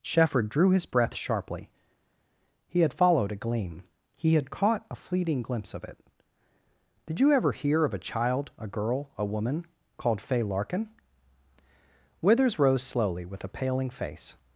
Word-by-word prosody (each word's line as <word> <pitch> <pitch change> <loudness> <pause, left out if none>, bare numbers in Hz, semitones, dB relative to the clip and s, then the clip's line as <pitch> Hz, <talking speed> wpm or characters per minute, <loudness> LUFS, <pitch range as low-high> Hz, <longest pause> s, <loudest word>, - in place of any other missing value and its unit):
Shefford 145 -9 +3
drew 170 - +4
his 185 -2 +4
breath 120 -2 +1
sharply. - - -4 1.0
He 175 - 0
had 155 -6 +3
followed 170 - +4
a - - -5
gleam 100 -6 -4 0.3
he 160 0 +3
had 145 -4 +2
caught 210 +2 +1
a - - -8
fleeting 170 -9 -2
glimpse 110 -5 -5
of - - -9
it. - - -13 1.1
"Did 160 +6 -5
you 290 +2 +7
ever 270 - +4
hear 155 +2 +1
of - - -1
a - - -3
child 125 +4 -2
a 110 - -9
girl 120 +7 -3
a 105 - -2
woman 120 +11 -3 0.3
called 110 -4 0
Fay 125 -3 0
Larkin?" 110 - -3 1.3
Withers 230 +1 +5
rose 135 -2 +4
slowly 100 -9 -1
with 95 +1 -11
a - - -5
paling 130 +1 -2
face. 75 - -7
130 Hz, 160 wpm, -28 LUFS, 110-165 Hz, 1.3 s, you